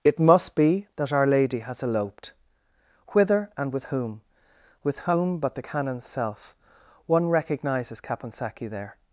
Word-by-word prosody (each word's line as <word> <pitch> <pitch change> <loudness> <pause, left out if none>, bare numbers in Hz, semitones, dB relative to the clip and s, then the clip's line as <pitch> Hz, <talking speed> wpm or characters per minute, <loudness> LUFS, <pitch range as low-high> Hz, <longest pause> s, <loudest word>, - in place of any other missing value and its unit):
"It 150 - +5
must 165 +3 +7
be 170 +7 +3
that 145 -1 -3
our 140 -1 +4
lady 135 -2 +3
has 125 +3 -8
eloped!" 105 -5 -4 0.8
"Whither 205 0 +3
and 140 -1 -4
with 135 -1 -5
whom?" 115 -5 -4 0.6
"With 145 -1 -2
whom 175 +1 +1
but 140 -5 -2
the 130 - -8
Canon's 130 -2 -5
self? 110 -5 -6 0.5
"One 165 +1 +3
recognises 140 -8 -1
Caponsacchi 115 -1 -7
there!" 100 -1 -10
135 Hz, 145 wpm, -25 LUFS, 120-165 Hz, 0.8 s, must